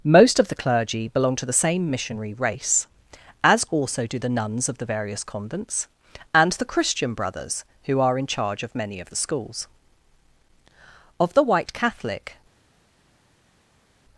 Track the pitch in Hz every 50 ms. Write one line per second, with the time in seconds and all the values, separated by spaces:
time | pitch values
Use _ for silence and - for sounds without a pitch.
0 | - 151 160 175 226 254 - - 220 - - - - 139 120 117 113 - - 113
1 | 113 113 _ 131 131 127 131 127 - 127 123 - - 160 170 185 180 160 131 123
2 | - - 113 107 107 107 104 117 127 117 104 123 - - - - - _ _ _
3 | _ _ - - - - - _ - 156 202 233 - - 170 151 135 - - -
4 | 117 113 - 123 - 123 123 117 107 107 107 120 123 - - - 123 117 110 107
5 | 107 101 101 - - - - 104 101 110 156 185 - - - - - _ _ _
6 | _ _ _ - - _ - 160 160 180 - - 247 - - 339 320 - - -
7 | 147 123 113 - 101 92 - - 69 - - - - _ _ _ _ - 135 135
8 | 131 127 127 131 135 - - - 110 101 101 - - 113 _ 120 107 101 101 92
9 | 87 - - - - - 165 135 104 - - - - _ _ _ _ _ _ _
10 | _ _ _ _ _ _ _ _ _ _ _ _ _ _ _ _ - - - -
11 | _ _ _ _ 175 175 - 277 302 240 196 170 - - - - 240 240 - -
12 | - 113 98 - _ - - _ _ _ _ _ _ _ _ _ _ _ _ _
13 | _ _ _ _ _ _ _ _ _ _ _ _ _ _ _ _ _ _ _ _
14 | _ _ _